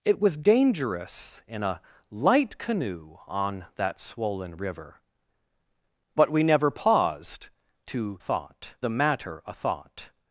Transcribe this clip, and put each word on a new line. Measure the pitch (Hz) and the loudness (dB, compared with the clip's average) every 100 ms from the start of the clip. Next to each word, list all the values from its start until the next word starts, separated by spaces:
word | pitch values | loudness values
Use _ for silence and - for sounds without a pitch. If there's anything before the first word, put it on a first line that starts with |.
It | - 185 | 0 2
was | 196 | 2
dangerous | 151 190 233 269 175 127 87 90 - - - _ | 2 4 6 4 2 -2 -4 -8 -12 -14 -16 _
in | 110 | -2
a | 101 85 _ _ _ | -2 -2 _ _ _
light | 104 151 262 247 - | 0 4 4 2 -6
canoe | - 214 117 85 78 78 - | -4 -2 -2 -4 -10 -20 -6
on | 95 98 98 85 | -2 -2 -4 -10
that | - 95 - | -4 -4 -4
swollen | - - 110 98 90 82 | -14 -4 -4 -2 -6 -6
river, | 95 85 76 - _ _ _ _ _ _ _ _ _ _ _ | -6 -6 -14 -20 _ _ _ _ _ _ _ _ _ _ _
but | - 151 | 2 4
we | 156 | 4
never | 160 156 147 | 4 4 4
paused | - 220 202 87 73 80 - - _ _ _ - | 2 4 4 4 -2 -12 -16 -18 _ _ _ -8
to | 127 107 98 | -4 -4 -6
thought | - 101 71 _ - _ | -4 -4 -4 _ -20 _
the | 120 | -4
matter | 113 147 135 90 78 - | 0 0 0 -6 -12 -14
a | |
thought. | - 127 80 - - - _ _ | -6 -4 -4 -8 -20 -20 _ _